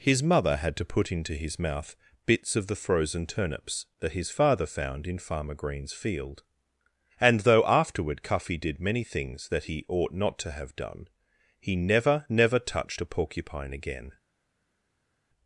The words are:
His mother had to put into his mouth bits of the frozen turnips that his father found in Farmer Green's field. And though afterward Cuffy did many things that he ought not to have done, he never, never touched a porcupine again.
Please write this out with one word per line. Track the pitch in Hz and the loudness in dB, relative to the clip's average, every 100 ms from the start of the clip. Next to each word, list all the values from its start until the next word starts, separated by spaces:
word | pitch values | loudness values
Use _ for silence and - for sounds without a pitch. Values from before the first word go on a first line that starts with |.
His | 135 131 | 4 4
mother | 151 170 87 | 4 4 4
had | 71 80 - | 2 0 -2
to | 85 | -2
put | - 101 | 0 0
into | 87 80 | -2 -4
his | 76 80 - | -6 -6 -4
mouth | 82 71 - - _ _ | -4 -4 -8 -18 _ _
bits | - 113 - | 2 2 2
of | 117 | -2
the | 98 | -2
frozen | 104 - 87 78 87 85 | -6 2 2 2 -2 -4
turnips | - 90 67 - - - _ | -2 -2 -4 -8 -10 -10 _
that | 80 | -4
his | 92 85 | -4 -6
father | - 147 113 | 2 2 2
found | 80 - 67 67 | -2 -4 -4 -4
in | 90 90 | -6 -6
Farmer | - 78 73 | -4 -6 -4
Green's | 71 73 71 69 | -6 -6 -6 -10
field. | - 117 80 67 69 _ _ _ _ _ _ _ _ | -6 -4 -4 -6 -12 _ _ _ _ _ _ _ _
And | 123 117 | 4 6
though | 110 113 - | 8 8 8
afterward | 131 160 - 78 71 | 4 4 -2 -4 -4
Cuffy | - 98 - 85 | -2 -4 -2 -4
did | 80 73 | -4 -2
many | 90 120 | -2 -2
things | 113 85 67 67 - | -4 -6 -6 -10 -4
that | 80 | -4
he | - 78 - | -2 -6 -2
ought | 90 80 | -2 -2
not | 90 101 - | 0 -2 -2
to | 85 | -10
have | 73 67 - | -8 -10 -8
done, | 58 50 - _ _ _ _ _ | -10 -10 -18 _ _ _ _ _
he | - | -4
never, | 90 90 110 143 147 - | -2 4 4 4 2 0
never | 113 117 123 | 4 4 4
touched | - 87 - - | 0 -6 -6 -8
a | |
porcupine | - - 80 - - 73 69 | -6 -4 -4 -6 -10 -10 -10
again. | 69 78 64 62 _ _ _ _ _ _ _ _ _ _ _ _ _ | -8 -8 -10 -12 _ _ _ _ _ _ _ _ _ _ _ _ _